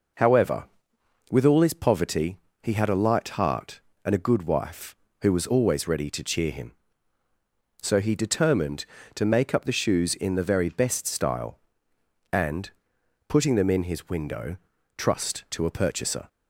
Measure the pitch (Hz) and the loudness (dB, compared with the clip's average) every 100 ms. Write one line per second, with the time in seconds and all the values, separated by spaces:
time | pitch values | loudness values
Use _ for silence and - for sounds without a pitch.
0 | _ - 117 123 95 55 - _ _ _ | _ 2 6 6 4 -2 -8 _ _ _
1 | _ _ _ 127 139 147 165 - - 98 | _ _ _ 4 6 4 2 2 2 2
2 | - - 80 95 _ _ - 107 107 95 | 0 -2 -4 -6 _ _ -4 -2 0 2
3 | 110 117 - - 90 60 - - _ _ | 2 0 -2 -2 -2 -2 -8 -20 _ _
4 | - 98 120 117 82 76 55 - - _ | -2 -2 2 0 2 -2 -2 -14 -18 _
5 | _ _ 104 90 - 127 107 73 - 78 | _ _ 0 0 0 2 2 0 -2 -4
6 | 73 - - - 80 64 58 _ _ _ | -4 -8 -6 -4 -4 -6 -14 _ _ _
7 | _ _ _ _ _ _ _ _ - 101 | _ _ _ _ _ _ _ _ 0 0
8 | 104 107 110 - 160 120 73 71 - - | 0 -2 -4 0 2 2 0 -6 -12 -20
9 | - - 107 113 139 - 131 123 - 90 | -20 -4 0 2 2 -2 -2 -2 2 2
10 | 87 - 95 92 90 95 87 - 123 - | 2 -2 -2 -2 0 0 0 0 -2 -2
11 | - - 76 60 57 - _ _ _ _ | -6 -2 -2 -2 -8 -12 _ _ _ _
12 | _ _ _ 98 78 80 101 _ _ _ | _ _ _ -2 0 -4 -8 _ _ _
13 | _ _ _ 147 143 113 95 95 87 80 | _ _ _ 2 4 2 4 2 0 -8
14 | - 87 76 64 58 90 _ _ _ - | -6 -6 -6 -8 -8 -10 _ _ _ -4
15 | - - - - _ - 82 - 92 - | -2 -2 -6 -10 _ -4 -4 0 -2 -2
16 | 65 - - _ | -6 -8 -10 _